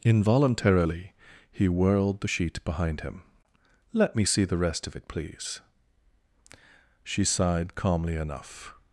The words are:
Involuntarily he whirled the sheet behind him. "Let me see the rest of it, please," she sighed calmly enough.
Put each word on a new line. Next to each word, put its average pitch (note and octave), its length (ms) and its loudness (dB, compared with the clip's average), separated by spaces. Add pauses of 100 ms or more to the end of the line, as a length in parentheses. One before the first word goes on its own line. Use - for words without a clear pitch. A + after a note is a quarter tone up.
Involuntarily G#2 1080 2 (380)
he G2 180 2
whirled G2 520 2
the - 60 -6
sheet - 380 -4
behind D#2+ 380 -4
him. - 220 -12 (680)
"Let A3 220 2
me G#2+ 100 2
see G2+ 220 2
the F#2 120 -2
rest E2+ 300 -2
of D2 100 -12
it, - 120 -16
please," - 540 -10 (1400)
she - 200 -2
sighed F2 520 0
calmly E2 400 0
enough. D2+ 580 -10 (180)